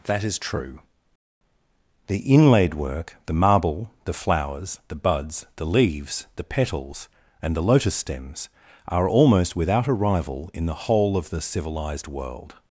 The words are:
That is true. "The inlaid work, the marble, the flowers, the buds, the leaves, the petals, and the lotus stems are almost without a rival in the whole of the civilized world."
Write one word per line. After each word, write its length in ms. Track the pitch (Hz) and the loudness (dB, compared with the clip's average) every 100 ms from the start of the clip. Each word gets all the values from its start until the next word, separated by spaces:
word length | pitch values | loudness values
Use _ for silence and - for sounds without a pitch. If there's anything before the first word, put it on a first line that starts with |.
That 180 | - 104 | -2 -2
is 160 | 104 98 | -2 -4
true. 400 | - 73 65 64 _ _ _ _ _ _ _ _ _ _ _ _ - | -6 -6 -6 -14 _ _ _ _ _ _ _ _ _ _ _ _ -6
"The 120 | 98 | -4
inlaid 540 | - 139 151 113 90 | 4 8 8 6 4
work, 440 | 76 69 71 - - - | 0 -6 -6 -10 -14 -4
the 80 | |
marble, 580 | 80 95 101 85 78 113 _ - | 2 4 4 2 -4 -10 _ -8
the 80 | |
flowers, 640 | - - 82 71 71 92 - _ | -6 0 0 -2 -8 -10 -14 _
the 80 | 78 | -4
buds, 500 | 95 73 76 - - - | 0 -2 -4 -12 -14 -8
the 80 | 80 | 0
leaves, 600 | 107 110 73 71 - - - | 2 2 0 -8 -10 -10 -12
the 80 | |
petals, 640 | - - 127 71 67 71 - _ _ _ | -6 -2 -2 -4 -8 -14 -18 _ _ _
and 140 | 82 80 | -4 -2
the 60 | |
lotus 340 | 87 135 101 - | 4 4 2 -4
stems 540 | - 65 65 71 - _ _ - - | -6 -8 -10 -14 -14 _ _ -20 -4
are 200 | 87 92 | -2 2
almost 480 | 113 147 98 90 - | 6 6 6 4 0
without 320 | 82 110 127 | 0 0 0
a 60 | |
rival 560 | 113 104 92 76 67 82 | -2 0 0 -2 -8 -10
in 120 | 76 82 | -6 -6
the 200 | 78 - | -4 0
whole 300 | 110 101 95 | 2 2 0
of 140 | 82 | -4
the 120 | 82 | -8
civilized 680 | - 98 78 78 76 73 - | -4 -6 -4 -6 -6 -8 -8
world." 480 | 69 64 62 - - _ | -10 -10 -12 -16 -20 _